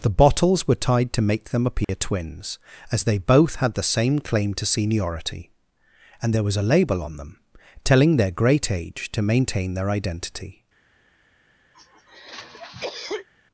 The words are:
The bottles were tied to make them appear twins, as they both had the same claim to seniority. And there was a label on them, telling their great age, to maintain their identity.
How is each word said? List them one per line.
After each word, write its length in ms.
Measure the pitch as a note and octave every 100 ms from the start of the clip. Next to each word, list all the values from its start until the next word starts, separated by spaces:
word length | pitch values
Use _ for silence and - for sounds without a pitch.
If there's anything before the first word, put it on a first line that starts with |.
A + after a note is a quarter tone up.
The 80 | A#2
bottles 580 | F#2 C#3+ - F3 F#3 -
were 220 | A#2+ -
tied 240 | B2 B2
to 80 | -
make 300 | G#2 G#2+ -
them 160 | A#2+ A#2+
appear 260 | - G#2+
twins, 640 | F#2+ - G2 D#2+ E2 - - - - -
as 120 | A2
they 160 | A#2 G#2
both 380 | - C3+ E3 -
had 200 | B2+
the 80 | G#2
same 380 | - - A#2+ D3
claim 340 | - A2+ G2+
to 120 | G2 G#2
seniority. 840 | - G#2+ A2 F2+ E2 - F2+ - _ _ _ _ _ - -
And 100 | A#2
there 120 | A2
was 120 | G#2 G2+
a 60 |
label 400 | G2+ D#3+ F3+ F#2
on 140 | D2+ D2+
them, 240 | C#2 - _ - - -
telling 340 | - C3 D#3 D3+
their 160 | F#2+
great 380 | F2 A#2 D3 -
age, 400 | F#2 E2+ - -
to 140 | -
maintain 500 | G#2 A#2+ B2+ G2+ F#2
their 160 | F#2 G2
identity. 720 | G#2 F#2+ E2+ - - F2+ - _ _ _ _ _ _ _ _ _ _ _ - - _ _ - - - - - - - - - - G4+ G4 _ _